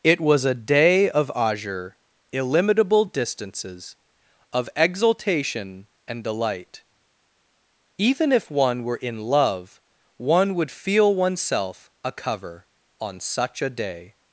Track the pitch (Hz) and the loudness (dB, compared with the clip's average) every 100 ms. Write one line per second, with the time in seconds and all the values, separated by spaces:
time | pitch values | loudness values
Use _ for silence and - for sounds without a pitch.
0 | 160 170 151 147 131 123 110 143 165 185 | 4 4 4 4 2 -2 0 4 6 6
1 | 196 147 135 120 113 107 104 95 92 _ | 2 2 0 0 0 0 -6 -8 -8 _
2 | _ _ _ 135 127 156 208 214 190 214 | _ _ _ -6 0 2 4 2 4 2
3 | 214 139 120 - 101 - 98 90 - - | 2 -2 -4 -6 -12 -10 -12 -12 -16 -20
4 | _ _ _ _ _ 127 120 - 170 185 | _ _ _ _ _ -4 -4 0 0 2
5 | 226 220 - 165 139 117 98 95 101 _ | 0 2 -2 -2 -2 -6 -8 -12 -18 _
6 | - 120 110 110 113 95 - - _ _ | -10 -8 -6 -2 -2 -4 -10 -20 _ _
7 | _ _ _ _ _ _ _ _ _ - | _ _ _ _ _ _ _ _ _ 0
8 | 214 269 311 247 - 143 131 123 120 120 | 0 2 2 2 2 2 2 2 -4 -4
9 | 123 113 110 143 123 95 92 _ _ _ | -6 -6 0 2 2 0 -10 _ _ _
10 | _ _ 123 170 196 180 156 - - 208 | _ _ 0 2 2 -2 -4 -6 0 4
11 | 208 190 185 180 - 117 95 - _ _ | 4 4 0 -2 -4 -2 -4 -10 _ _
12 | 127 - 135 107 92 85 _ _ _ _ | -10 -6 -6 -6 -8 -14 _ _ _ _
13 | 104 95 - - 123 - 139 120 101 85 | -10 -8 -8 -2 -4 -2 -6 -4 -8 -8
14 | 90 _ _ | -16 _ _